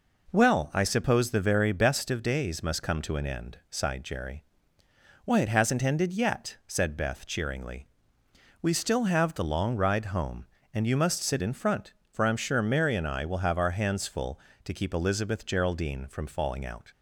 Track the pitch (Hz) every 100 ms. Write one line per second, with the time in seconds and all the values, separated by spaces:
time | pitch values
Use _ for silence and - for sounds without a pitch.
0 | _ _ - 185 247 170 76 95 98 117
1 | - 120 117 110 98 104 107 92 117 143
2 | - 123 113 143 110 80 82 78 - 80
3 | - 76 71 64 60 - _ - 71 65
4 | - 65 65 76 _ _ _ _ _ _
5 | - - - 233 110 110 113 127 131 151
6 | 180 185 240 - - - - - 85 73
7 | 71 67 - - 73 65 62 64 - _
8 | _ _ _ _ - _ 170 165 - 226
9 | 214 170 165 - 85 78 104 120 95 104
10 | 104 92 67 60 - _ _ 107 110 131
11 | 170 - - 135 175 - 214 156 - _
12 | _ - 110 113 - 131 107 139 160 104
13 | 78 67 78 90 92 85 87 90 104 98
14 | - - 64 - - _ - 87 92 85
15 | 90 101 107 113 - 95 90 85 80 65
16 | 69 - 76 - 71 64 64 58 - _